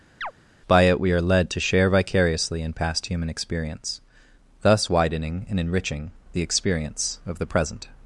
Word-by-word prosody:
By 90 0 +7
it 90 -1 +4
we 95 -1 +2
are 85 - +2
led 90 -1 +2
to - - -4
share 95 +1 +3
vicariously 90 -4 +1
in 80 0 -6
past 80 -1 -3
human 85 -3 -4
experience, 80 0 -6 0.6
thus 105 0 +4
widening 85 +2 -1
and 100 - -2
enriching 85 -2 -3 0.2
the 90 - -2
experience 80 -2 -1
of - - -9
the - - -4
present. - - -3
85 Hz, 155 wpm, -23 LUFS, 80-95 Hz, 0.6 s, By